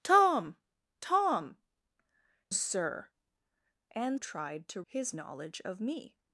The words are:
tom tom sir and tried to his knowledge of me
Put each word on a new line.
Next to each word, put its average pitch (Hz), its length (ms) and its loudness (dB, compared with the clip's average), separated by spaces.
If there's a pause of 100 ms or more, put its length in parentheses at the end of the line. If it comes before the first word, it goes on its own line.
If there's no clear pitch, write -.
tom 339 540 6 (420)
tom 359 580 0 (920)
sir - 580 -4 (800)
and 262 300 -2
tried 156 540 -8
to 190 160 -10
his 262 280 -6
knowledge 151 520 -10
of 185 160 -6
me 262 360 -6 (160)